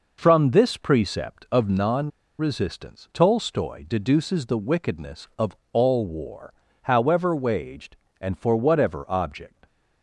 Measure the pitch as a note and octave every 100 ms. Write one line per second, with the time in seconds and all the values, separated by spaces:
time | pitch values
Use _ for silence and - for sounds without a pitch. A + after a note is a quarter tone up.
0 | _ _ E3+ E3 C#3 C#3+ A#3+ - - C3
1 | G#2+ - - _ - B2 G#2 F#2+ G#2 B2+
2 | D3 _ _ - D#3 - F2+ - - -
3 | - - F3 A#3 - - D2+ A#1+ D#2 A2
4 | G2 D3+ - F#3 B2 A#2 G2+ E3+ - D#2
5 | C#2+ - - - G#2+ - _ A#2 C3 B2
6 | G2 D#2+ C#2 G2+ - _ _ _ - A#2+
7 | B2+ F3 F3 D#3 B2+ A2 B2+ C3+ - -
8 | _ _ F#2+ F2+ A#2+ A2+ B2+ D#3+ G#2+ D#2+
9 | - F#2 E2 - - _ _ _ _ _